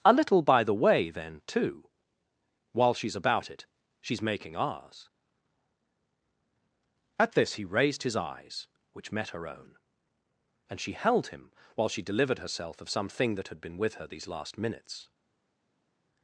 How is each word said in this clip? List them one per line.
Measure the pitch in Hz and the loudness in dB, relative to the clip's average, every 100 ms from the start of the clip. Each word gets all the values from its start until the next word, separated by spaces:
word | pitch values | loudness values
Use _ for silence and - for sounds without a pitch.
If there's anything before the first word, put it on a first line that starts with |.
"A | 190 | 8
little | 262 302 190 | 6 6 4
by | 147 127 | 8 6
the | 110 | 6
way | 104 185 165 82 | 4 4 4 2
then | 82 80 78 | -6 -10 -12
too, | - 240 156 71 _ _ _ _ _ _ _ _ _ | -6 -2 -2 -6 _ _ _ _ _ _ _ _ _
while | 113 123 | 2 2
she's | 117 113 | 2 -4
about | 92 101 110 - | -2 0 0 -2
it, | - - _ _ _ | -16 -20 _ _ _
she's | - 107 | -6 -2
making | 110 101 82 | -2 -4 -6
ours." | 82 139 78 67 - - _ _ _ _ _ _ _ _ _ _ _ _ _ _ _ _ _ _ _ _ - | -6 -4 -6 -14 -20 -20 _ _ _ _ _ _ _ _ _ _ _ _ _ _ _ _ _ _ _ _ 2
At | 202 | 4
this | - 113 | 4 2
he | - | -2
raised | 95 104 143 135 | -2 2 2 0
his | 131 | -2
eyes, | 107 82 65 67 - - _ _ | -2 -4 -10 -14 -16 -16 _ _
which | - - | -18 -6
met | 98 90 | -6 -4
her | 85 82 | -8 -10
own, | 67 67 _ _ _ _ _ _ _ _ _ _ | -12 -18 _ _ _ _ _ _ _ _ _ _
and | 95 | -8
she | - | -8
held | 90 220 233 - | -2 2 2 -2
him | 71 64 _ _ | -12 -18 _ _
while | - 113 | -2 -2
she | - | -2
delivered | 90 104 139 120 | -4 0 0 -2
herself | 90 - 85 - | -4 -8 -10 -12
of | 82 | -6
some | 113 98 | -6 -6
thing | - 123 | -2 -2
that | 98 - | -2 -8
had | 80 | -12
been | 85 85 | -12 -4
with | 107 | -4
her | - 78 | -4 -14
these | 78 95 | -12 -10
last | 82 76 - | -10 -10 -4
minutes. | 113 80 - - - _ _ _ _ _ _ _ _ _ _ _ | -4 -6 -12 -18 -18 _ _ _ _ _ _ _ _ _ _ _